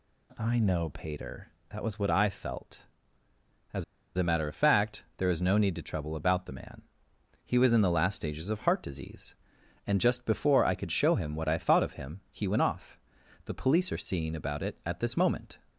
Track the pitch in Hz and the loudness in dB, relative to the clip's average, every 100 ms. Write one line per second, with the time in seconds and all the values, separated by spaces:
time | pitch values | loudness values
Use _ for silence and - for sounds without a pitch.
0 | _ _ _ - 113 120 104 87 82 - | _ _ _ -4 0 2 4 2 0 -4
1 | 82 73 62 65 95 _ _ - 110 101 | -6 -6 -6 -10 -14 _ _ -6 -4 -2
2 | 98 87 104 - 67 64 - - - _ | 0 2 0 -2 -8 -8 -10 -20 -20 _
3 | _ _ _ _ _ _ _ 101 85 _ | _ _ _ _ _ _ _ -6 -6 _
4 | _ 95 87 82 76 - 151 113 107 - | _ -2 2 2 -2 0 2 2 0 -8
5 | - - 92 82 90 104 101 85 - 78 | -20 -2 0 2 2 4 2 -2 -6 -6
6 | 76 78 92 90 - 67 - - _ _ | -4 -2 0 0 -2 -12 -12 -16 _ _
7 | _ _ _ _ _ 123 123 113 95 85 | _ _ _ _ _ 2 4 4 4 4
8 | 90 - 78 76 87 107 - 190 - 69 | 2 0 -4 -4 -6 -2 0 -2 -4 -10
9 | - - - - _ _ _ _ - 98 | -12 -14 -18 -20 _ _ _ _ -2 2
10 | 120 120 - 107 147 135 87 90 87 - | 2 0 -2 0 4 4 4 0 -2 0
11 | 151 147 76 76 80 82 - 170 87 - | 2 2 0 -2 0 0 2 2 2 -4
12 | 67 90 _ - 95 107 156 85 - - | -8 -10 _ -6 0 2 0 -2 -12 -20
13 | _ _ _ - - 95 131 160 180 82 | _ _ _ -16 -10 -2 2 2 2 -2
14 | - 90 80 80 76 73 95 - 85 87 | -2 0 -2 -4 -4 -4 -4 -4 -6 -2
15 | 120 - 180 87 - - _ | -2 0 0 -2 -8 -20 _